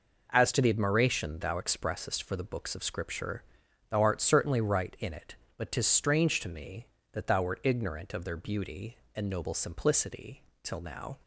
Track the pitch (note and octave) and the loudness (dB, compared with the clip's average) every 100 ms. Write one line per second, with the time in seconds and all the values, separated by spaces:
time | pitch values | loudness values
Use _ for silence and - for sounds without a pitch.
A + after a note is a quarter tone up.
0 | _ _ - B2 B2 - B2 A2 G2+ G#2+ | _ _ 2 4 6 6 4 4 4 4
1 | B2+ - D#2 D#2+ E2 E2+ - - - F2 | 4 2 -4 -4 -4 -4 -4 -2 -2 -4
2 | - - - F#2+ F2+ F2+ - G2 - - | -6 -8 -4 -6 -4 -8 -8 -8 -6 -6
3 | E2+ - F2+ - - - _ _ _ G#2+ | -6 -6 -6 -8 -12 -20 _ _ _ 4
4 | G#2+ - - D3+ D3 B2+ G#2+ F#2+ F#2 - | 4 4 4 4 4 0 2 0 0 -6
5 | F#2 D2+ - - _ - A2 - A2+ - | -8 -8 -14 -20 _ -10 -4 0 2 2
6 | D3 D3+ E3 - F#2+ D#2+ D2 F#2+ - _ | 4 4 2 0 -4 -8 -10 -12 -14 _
7 | _ A2 - G2 F2+ F#2 C3+ B2 G2 D#2 | _ -8 0 2 2 0 0 0 -2 -4
8 | - F#2 F2 E2 - G#2 F#2+ D#2 G#2+ - | -6 -6 -6 -6 -4 -4 -4 -6 -10 -12
9 | _ - G#2 F#2 E2 E2 - F2 D3+ D3 | _ -6 -2 -2 -4 -4 -6 0 2 2
10 | - - - C3+ - _ - E2+ E2+ B1 | -2 -8 -14 -16 -20 _ -8 -8 -8 -10
11 | - C3+ | -10 -10